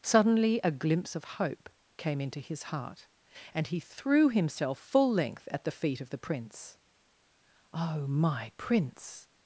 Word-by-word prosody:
Suddenly 225 0 +6
a 175 - +4
glimpse 160 +5 0
of 165 - -9
hope - - -3 0.3
came 150 -3 -2
into 140 +1 -5
his 145 +2 -8
heart - - -8 0.5
and 160 -1 -1
he 175 - -3
threw 285 - +4
himself 155 - 0
full 270 -1 +4
length 175 -8 -1
at 140 0 -5
the 160 - -2
feet 145 -4 -3
of 135 - -10
the - - -7
prince. 125 -10 -8 1.0
"Oh, 160 -3 -3
my 140 -6 +1
Prince! 205 - -2
160 Hz, 150 wpm, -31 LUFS, 140-215 Hz, 1.0 s, Suddenly